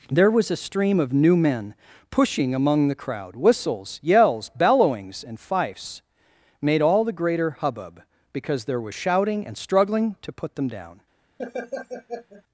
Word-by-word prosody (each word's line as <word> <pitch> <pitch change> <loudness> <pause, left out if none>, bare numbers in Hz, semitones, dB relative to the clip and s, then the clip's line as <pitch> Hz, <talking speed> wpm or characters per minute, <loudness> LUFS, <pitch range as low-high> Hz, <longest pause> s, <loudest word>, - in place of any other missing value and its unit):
There 185 +10 +5
was 225 -4 +1
a 175 - -2
stream 195 +1 0
of 135 -5 -1
new 155 +6 +5
men 125 -11 0 0.3
pushing 145 - +1
among 145 +2 +2
the 140 - -1
crowd; 105 -9 -10
whistles, 125 - 0
yells, 165 - +4
bellowings, 130 - +2
and 115 -1 -14
fifes - - -5 0.6
made 150 +2 +2
all 180 +9 +4
the 230 0 -4
greater 170 -1 -1
hubbub 115 - -7 0.3
because 140 -4 -5
there 125 -3 -4
was 105 -3 -11
shouting 200 - -1
and - - -13
struggling 205 +2 0
to - - -12
put 160 -2 -11
them 140 -3 -3
down. 95 -4 -15
150 Hz, 150 wpm, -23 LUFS, 120-195 Hz, 0.6 s, There